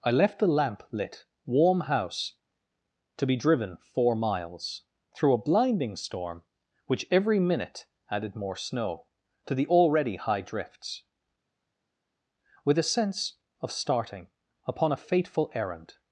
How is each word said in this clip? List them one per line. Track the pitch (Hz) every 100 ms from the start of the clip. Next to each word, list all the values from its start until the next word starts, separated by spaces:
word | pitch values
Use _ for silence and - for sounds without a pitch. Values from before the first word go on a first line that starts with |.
I | 120
left | 127 202 -
the | 196
lamp | 151 135 104 -
lit, | 107 95 - _ _ -
warm | 123 175 185
house | 139 131 92 - - _ _ _ _ _ _ _ _ -
to | 131
be | 127
driven | 143 147 101 87
four | _ - 120 113
miles | 117 95 85 85 - - _ _ _
through | - 147
a | 123
blinding | 127 196 254 214 120 95
storm | - 98 87 85 _ _ _ _ -
which | 131 -
every | 180 208 208
minute | 180 156 87 - - _ _
added | 104 107
more | 107 98 92
snow | - 127 104 82 _ _ _ _ -
to |
the | 131 147
already | 175 170 151 135 113
high | - 101
drifts, | 98 107 - _ - - _ _ _ _ _ _ _ _ _ _ _ _ _ _ _ _
with | - 147
a | -
sense | - 208 - - _ _ _
of | -
starting | - - 123 110 95 87 _ _ _ -
upon | - 160
a | -
fateful | - 180 180 - 156
errand. | 120 98 85 82 - _